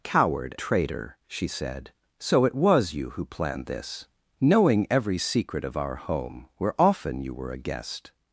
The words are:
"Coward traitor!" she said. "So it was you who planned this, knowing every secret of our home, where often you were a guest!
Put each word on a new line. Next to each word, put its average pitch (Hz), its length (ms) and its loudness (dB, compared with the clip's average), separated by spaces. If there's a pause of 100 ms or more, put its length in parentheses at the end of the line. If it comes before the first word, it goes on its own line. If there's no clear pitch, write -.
"Coward 71 560 2
traitor!" 71 580 -2 (100)
she - 200 -4
said. 67 440 -8 (280)
"So 131 260 4
it 127 100 2
was 139 380 4
you 67 180 -6
who 85 140 -6
planned 69 420 -4
this, - 400 -10 (340)
knowing 143 500 6
every 104 280 0
secret 82 460 -2
of 65 120 -6
our 71 180 -2
home, 65 640 -6
where 101 220 -2
often 78 440 2
you 65 100 -6
were 64 180 -8
a 65 60 -8
guest! 65 540 -10 (220)